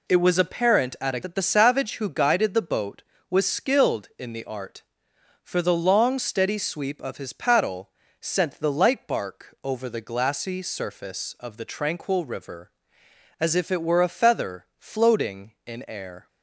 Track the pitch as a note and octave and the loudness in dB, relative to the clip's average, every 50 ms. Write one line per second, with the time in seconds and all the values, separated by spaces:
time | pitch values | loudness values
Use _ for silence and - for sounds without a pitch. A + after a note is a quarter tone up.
0 | _ _ F#3 F3+ F3 F3+ E3+ F3 F3+ - - - B3 A#3+ A3 D#3+ C3 B2+ - - | _ _ 4 4 6 4 4 4 0 0 0 0 2 4 4 4 2 0 -4 -6
1 | - C#3 B2 B2 B2 F3+ _ G3 F3 - - G#3+ G#3+ A#3+ A#3+ C4+ C4 G#3+ - - | -4 -4 -4 -4 -6 -4 _ -4 -4 0 4 6 6 6 4 2 -4 -4 -6 -6
2 | A3 F#3 C3+ - D3 C#3+ E3 F3+ G#3+ G#3 F#3 A3+ F#3 _ C#3+ A2+ G#2 G2+ - - | -6 -4 0 2 2 2 2 2 0 0 0 -2 -2 _ -2 -2 -2 -4 -8 -14
3 | _ _ _ _ _ _ F3+ F#3+ G3+ - - - _ C4 C4+ C#4+ C4 F3 B2 G#2+ | _ _ _ _ _ _ 0 0 0 0 -6 -6 _ 0 4 4 4 4 2 -2
4 | G2 - _ - C3 A#2+ A2+ A2+ A2 - A2 G#2 G2 - _ - _ _ _ _ | -6 -12 _ -12 -10 -8 -8 -8 -8 -8 -8 -8 -8 -10 _ -20 _ _ _ _
5 | _ _ _ _ _ _ _ _ _ - - F3+ E3 F3 F3 E3+ E3 F3+ G3 G#3+ | _ _ _ _ _ _ _ _ _ -4 -4 0 2 2 0 2 4 4 4 4
6 | A#3 B3+ C4 C4 - - - F#3+ F#3+ F#3+ G#3+ G#3 - - - D3+ C#3+ C3+ C#3+ - | 4 2 0 -2 -6 -4 0 0 0 0 0 -4 -6 -8 -6 -6 -6 -6 -6 -6
7 | - C3+ B2+ - C#3 B2+ - - - B3 A#3+ A3+ D3+ G#2 F#2 F#2 G2 _ _ _ | -10 -10 -8 -8 -10 -10 -10 -4 0 2 4 4 2 0 -4 -6 -10 _ _ _
8 | _ _ _ _ - - - G3+ F3 D3 - _ D3+ D3+ C#3 D3 F3+ A#3 C4+ - | _ _ _ _ -12 -4 0 0 0 0 -2 _ -2 -2 2 4 2 2 2 0
9 | _ - C#3+ A2+ G2+ F#2+ - _ - - _ _ - C3+ C3 A#2+ C3 B2 G#2+ A#2 | _ -4 -4 -4 -4 -6 -10 _ -20 -20 _ _ -4 -4 -4 -4 -4 -6 -6 -8
10 | G#2+ - A#2 A#2+ B2+ C3+ C#3+ - - F#3+ F#3 F#3 F3+ - - - B2 G#2 - - | -8 -4 -2 0 0 0 -2 -4 -6 -6 -6 -6 -8 -8 -6 -6 -6 -6 -6 -10
11 | G2+ G2 F#2 - - - - _ - A#2+ A2 A2 A2+ - - - D3 D3+ E3+ F3 | -12 -10 -10 -10 -10 -12 -12 _ -12 -12 -10 -10 -10 -10 -6 -4 -2 -2 -2 -4
12 | - - F#3+ F#3 D#3+ B2 A2+ G2 - - F2+ E2+ F2 _ _ _ _ _ _ _ | -4 -2 -2 -2 -2 -4 -6 -8 -8 -10 -12 -14 -14 _ _ _ _ _ _ _
13 | _ _ _ _ _ _ _ _ D#3+ E3 D3+ F3+ F3 - F#3+ E3+ E3 E3 E3+ F3 | _ _ _ _ _ _ _ _ -2 0 2 0 0 0 -2 -2 2 2 4 4
14 | F3+ F3 - - A3+ A#3 A#3 D#3 A#2 F#2+ F2+ F2+ _ _ _ _ - - - G#3+ | 4 2 2 4 4 4 4 4 -2 -6 -6 -12 _ _ _ _ -20 -10 0 4
15 | A3+ A#3 A#3 F3 C3 G#2 F#2+ G2 G2 A2 _ _ _ - A#2 A#2+ A#2+ - A2 G2+ | 4 4 4 4 0 -4 -4 -10 -16 -18 _ _ _ -12 -12 -12 -10 -10 -10 -10
16 | F#2+ F#2 F2+ F#2 _ _ _ _ | -10 -10 -12 -16 _ _ _ _